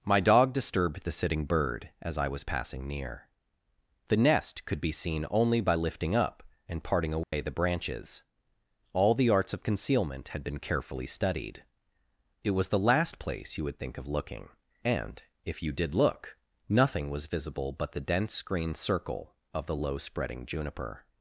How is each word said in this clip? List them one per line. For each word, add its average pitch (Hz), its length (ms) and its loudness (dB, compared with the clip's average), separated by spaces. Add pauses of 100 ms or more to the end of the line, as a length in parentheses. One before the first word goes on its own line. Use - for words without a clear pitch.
My 101 160 4
dog 117 340 6
disturbed 90 500 0
the 85 80 -2
sitting 78 340 0
bird 71 440 0 (120)
as 80 160 -6
I 71 100 0
was 69 160 -4
passing 65 440 -4
near. 67 420 -8 (800)
The 107 100 4
nest 123 480 2
could 78 160 -2
be 80 100 0
seen 78 380 0
only 117 320 4
by 87 140 2
lifting 82 400 0
up - 260 0 (260)
and 82 160 -6
parting 82 300 0
away 80 260 -2
the 73 120 -4
branches. 85 720 -2 (680)
All 98 200 4
the 120 160 4
arts 98 240 4
of 95 80 -6
concealment 98 680 0
had 73 140 -6
been 69 140 -4
carefully 67 480 -4
studied. 64 600 -2 (760)
It 107 80 2
was 95 180 2
the 104 100 2
last 127 400 2
place 53 400 -6
you 80 60 -2
would 71 120 -4
think 64 220 -8
of 67 80 -8
looking, 71 420 -4 (340)
and, 60 380 -2 (240)
if - 160 -4
you 78 100 0
did 73 220 -2
look, - 420 0 (320)
nothing 101 440 2
was 71 160 -4
visible 73 440 -2
but 76 200 -6
the 78 100 -4
dense 90 400 0
green 82 360 -2
circle 80 600 -2 (180)
of 76 140 -4
the 80 100 -2
low 71 220 -2
spreading 62 480 -4
juniper. 69 640 -6 (140)